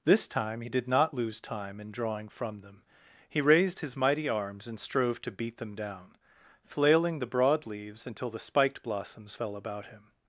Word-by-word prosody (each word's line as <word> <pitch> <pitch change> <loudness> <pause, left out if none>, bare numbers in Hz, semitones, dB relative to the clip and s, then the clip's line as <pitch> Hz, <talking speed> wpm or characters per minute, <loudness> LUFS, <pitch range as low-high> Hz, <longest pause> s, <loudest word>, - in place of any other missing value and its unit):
This - - +6
time 110 +1 -3
he 120 - -8
did 125 0 -1
not 145 +4 +4
lose 115 -4 -2
time 100 -1 -8
in 105 0 -11
drawing 110 -1 -4
from 110 -2 -7
them; 100 0 -20 0.5
he 150 - 0
raised 170 +6 +6
his 140 -5 -5
mighty 140 +3 +2
arms 100 0 -3
and 115 -2 -8
strove 125 -1 +1
to - - -5
beat 115 0 -6
them 105 -3 -9
down, 100 -3 -9 0.5
flailing 160 +2 +4
the 125 - -3
broad 130 +4 +3
leaves 105 +1 -8
until 120 +1 -5
the 115 - -7
spiked 135 -1 +2
blossoms 105 -1 -4
fell 110 -4 -3
about 105 +1 -8
him. 110 -2 -20
115 Hz, 195 wpm, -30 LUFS, 105-130 Hz, 0.5 s, This